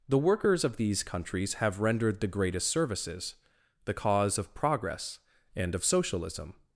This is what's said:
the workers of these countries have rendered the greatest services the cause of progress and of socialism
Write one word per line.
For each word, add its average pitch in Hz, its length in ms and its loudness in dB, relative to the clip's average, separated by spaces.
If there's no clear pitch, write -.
the 135 100 4
workers 185 460 4
of 123 140 0
these 104 260 0
countries 90 520 -4
have 101 240 0
rendered 110 400 2
the 110 80 0
greatest 92 400 0
services 101 680 -4
the 104 80 -4
cause 101 440 2
of 98 160 -6
progress 117 680 -2
and 87 180 -2
of 90 100 -2
socialism 85 720 -2